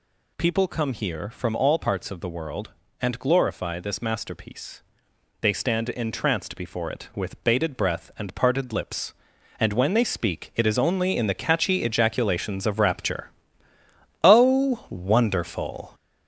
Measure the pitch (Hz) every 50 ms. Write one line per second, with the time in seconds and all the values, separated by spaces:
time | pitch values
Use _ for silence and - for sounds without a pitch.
0 | _ _ _ _ _ _ _ - - 170 170 190 190 - - - 151 139 117 -
1 | 107 92 82 78 90 113 - - - 113 110 - 131 143 156 170 - 120 101 92
2 | - - 98 85 - 90 85 85 80 78 73 92 110 - _ _ _ _ _ _
3 | - 123 120 - - 131 165 180 143 98 - - - 87 85 87 95 104 101 -
4 | - - 113 - - - 87 - - - - - - - - - _ _ _ _
5 | _ _ _ _ _ _ _ _ - 104 101 - - 120 113 113 113 120 - -
6 | 117 113 - - - 147 123 101 - - - - 90 - - 87 85 80 85 -
7 | - - - 104 95 87 - - _ 117 117 131 156 156 131 - 104 90 85 85
8 | - - - - 107 98 - - - 127 123 135 131 123 113 92 76 _ - -
9 | - - - _ _ _ _ _ _ _ - - 117 107 101 113 127 156 196 220
10 | 240 - - - - 101 85 - - - _ - 113 110 104 123 127 165 190 185
11 | 180 185 185 - 113 101 95 - - - 165 165 - - 185 180 170 156 - -
12 | 113 113 - - 117 104 90 87 - - 98 95 - 110 98 107 104 95 87 -
13 | - - - - - - _ _ _ _ _ _ _ _ _ _ _ _ _ _
14 | _ _ _ _ - - 208 233 254 262 262 269 277 277 247 - - - 107 92
15 | 90 95 107 120 120 107 - 90 85 - - - 80 - - - - - - _
16 | _ _ _ _ _